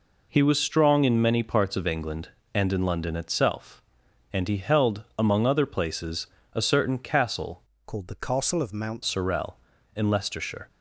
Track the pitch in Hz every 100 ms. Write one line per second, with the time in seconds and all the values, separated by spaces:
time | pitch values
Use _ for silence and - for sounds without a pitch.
0 | _ _ _ 147 143 143 - 160 151 147
1 | 135 117 117 120 113 113 98 98 87 80
2 | 78 80 - _ _ 104 98 92 92 85
3 | 82 82 82 - 127 - - - _ _
4 | _ _ _ 98 92 101 95 151 123 104
5 | - - 110 104 120 143 139 - 82 -
6 | 82 82 - _ _ - - 143 135 127
7 | - 147 120 - - - _ _ - 107
8 | 90 - - 131 - 175 120 104 110 113
9 | - 95 92 82 - - _ _ _ 104
10 | 104 101 - - - - - _